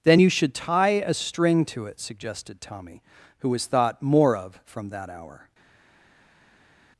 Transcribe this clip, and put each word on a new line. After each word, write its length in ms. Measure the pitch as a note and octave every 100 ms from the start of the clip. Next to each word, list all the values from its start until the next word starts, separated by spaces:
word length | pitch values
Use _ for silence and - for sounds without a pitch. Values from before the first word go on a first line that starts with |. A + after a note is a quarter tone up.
"Then 180 | D#3+ E3
you 100 | F#3
should 260 | - D3+
tie 480 | - - F3 G3 G#3
a 100 | F#3+
string 520 | D#3+ - - E3+ E3 D3
to 180 | B2
it," 140 | G#2 -
suggested 600 | - G#2+ A2+ G#2 - G2
Tommy, 420 | - G2+ F2 F2 _ - - _
who 100 | C3+
was 180 | B2 -
thought 340 | B2+ A#2+ -
more 360 | C#3 D3+ C#3+ G#2
of 240 | F#2 -
from 260 | _ A#2 G2+
that 180 | G2+ F#2
hour. 400 | E2+ D#2+ C#2+ _ _ _ _ _ _ _ _ _ _ _ _ _ _ _